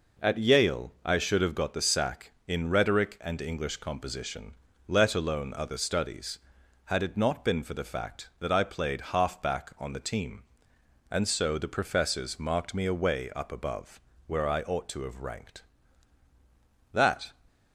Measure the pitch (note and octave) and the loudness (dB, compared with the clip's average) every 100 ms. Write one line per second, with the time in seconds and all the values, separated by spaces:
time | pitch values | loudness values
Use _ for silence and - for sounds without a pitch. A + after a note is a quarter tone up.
0 | _ _ G#2+ A2 A2+ C#3 G2+ B1 B1 - | _ _ 0 2 6 8 6 2 -8 -8
1 | - F2 - G2 F2+ D#2+ D2+ - - - | 0 2 4 4 4 2 -2 0 0 2
2 | C2+ - - _ - F2 E2 F#2+ G#2 G#2 | 0 -4 -18 _ -4 -2 2 4 6 4
3 | G#2 - E2+ E2 D2+ D#2+ D2+ - - C#2 | 2 -4 -6 -4 -4 -4 -4 -4 -6 -6
4 | C2 B1+ B1 - G#1+ - _ _ - G2 | -8 -8 -8 -10 -14 -18 _ _ 0 6
5 | G#2+ F#2 D#2+ D2+ C2+ - D2+ C#2 - F2 | 6 4 0 -2 -4 -6 -6 -4 0 0
6 | D2+ - - - _ - _ _ - F#2 | -2 -6 -12 -14 _ -20 _ _ -2 0
7 | F#2+ G#2 A2+ D3 - E2+ D2+ - - B1+ | 0 2 2 2 0 0 -2 -8 -6 -6
8 | A1 - - _ E2+ F#2 G2 - D2+ C2+ | -8 -12 -20 _ 2 2 2 -2 -2 -2
9 | - F2+ F2+ - D2+ C2 - - C#2+ C2+ | -2 2 2 0 -2 -2 -6 -12 -8 -8
10 | - A2 D2+ G#1 - _ _ _ _ _ | -4 -4 -4 -10 -20 _ _ _ _ _
11 | _ F#2+ G#2 - E2 D2+ D#2+ - F#2+ F2+ | _ -2 0 2 2 0 -2 -4 0 0
12 | D#2 - B1+ - D#2 E2+ - F#2+ F#2+ F2+ | 0 -2 -6 -6 -2 -2 -2 -4 -2 2
13 | F2+ C2+ B1+ C2+ C#2+ B1+ D2 G#1+ G1+ - | 2 0 -4 -8 -8 -6 -6 -6 -10 -20
14 | _ - - D#2+ D2 D#2 D#2 F2 - D2 | _ -20 -4 -2 0 0 -2 -4 -4 -8
15 | C2 B1+ C2 G#1+ - - _ _ _ _ | -8 -8 -10 -10 -16 -20 _ _ _ _
16 | _ _ _ _ _ _ _ _ _ - | _ _ _ _ _ _ _ _ _ 4
17 | B2+ - - _ _ _ _ | 4 2 -10 _ _ _ _